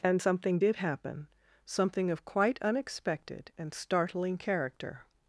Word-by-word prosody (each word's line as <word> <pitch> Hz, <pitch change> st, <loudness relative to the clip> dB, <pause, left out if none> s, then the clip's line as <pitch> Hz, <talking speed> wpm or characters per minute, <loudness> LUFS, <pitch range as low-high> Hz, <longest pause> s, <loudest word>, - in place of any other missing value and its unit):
And 185 Hz, 0 st, +5 dB
something 185 Hz, 0 st, +2 dB
did 205 Hz, +4 st, +5 dB
happen, 150 Hz, -3 st, -4 dB, 0.4 s
something 190 Hz, -1 st, +1 dB
of 165 Hz, -, -3 dB
quite 205 Hz, +5 st, +3 dB
unexpected 210 Hz, -, -3 dB
and 155 Hz, -2 st, -9 dB
startling 180 Hz, 0 st, 0 dB
character. 160 Hz, -8 st, -3 dB
185 Hz, 125 wpm, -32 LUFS, 170-195 Hz, 0.4 s, And